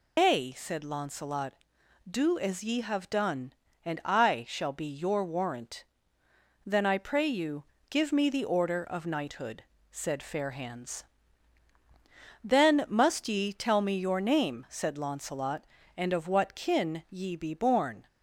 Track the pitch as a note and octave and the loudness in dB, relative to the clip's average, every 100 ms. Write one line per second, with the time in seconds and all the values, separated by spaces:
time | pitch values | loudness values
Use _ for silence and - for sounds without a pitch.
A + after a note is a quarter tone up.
0 | _ - F#4 G#3+ B2+ C3 - E3 D3 D3 | _ 4 6 4 0 -10 -6 -6 -4 -6
1 | C#3+ - C#3+ C#3+ C3+ _ _ _ _ _ | -6 -8 -6 -4 -4 _ _ _ _ _
2 | - A3 D4+ F4 G3 F#3 A3 A#3+ G#3+ G3+ | -8 0 2 2 -2 -4 -2 -4 -2 -6
3 | F#3 G#3 G#3 C#3 B2+ _ _ _ E3+ E3 | -2 0 0 -2 -8 _ _ _ -8 -6
4 | - G3+ A#3 B2+ A#2 - D3+ C#3 D3+ C#3+ | 0 4 4 2 -4 -4 -4 -2 -8 -4
5 | F3+ G#3 F#3 E3 F#3 B2 - - - _ | -2 0 0 -2 -2 -4 -10 -16 -18 _
6 | _ _ _ _ _ _ - G3+ G3+ G3 | _ _ _ _ _ _ -2 2 2 0
7 | - C#4+ D#4 A3 D#3+ D3 - _ _ C#4 | 0 0 0 0 -2 -6 -10 _ _ 0
8 | D4+ C#4+ C#4+ C#4 B3 F3+ F3 F3 E3+ F3+ | 2 4 2 2 0 2 2 0 -4 -6
9 | E3 D3+ D3 - B2 A2+ - _ _ - | -4 -4 -6 -8 -10 -10 -16 _ _ -6
10 | - C#3+ - D#3 C#3 C3 B2 A#2+ A#2+ - | -4 -4 -4 -4 -4 -6 -10 -10 -12 -12
11 | - _ _ _ _ _ _ _ _ - | -14 _ _ _ _ _ _ _ _ -20
12 | _ - - - G#3 C4 D#4 D4 - G#3+ | _ -20 -20 -16 4 6 8 6 2 4
13 | D4 - - G#3 G3+ G3 - G#3 G3+ F#3+ | 4 4 -2 0 -2 -2 2 2 2 0
14 | F#3 F#3 G3+ D4+ F#3 A#2+ - - E3 D3 | 0 0 2 2 2 -4 -12 -4 -4 -2
15 | C#3+ C#3+ - C3+ C3+ D3 _ _ _ - | -6 -6 -8 -4 -4 -4 _ _ _ -4
16 | F3+ F3+ D#3+ G3 F#3+ - - E4+ E3+ D#3+ | 0 0 2 2 2 -4 0 2 2 -4
17 | _ F#3 F#3+ E3+ D#3 D#3+ B3 A#3+ C#3+ G#2 | _ -8 -6 -4 -6 0 2 4 2 -8
18 | - _ | -20 _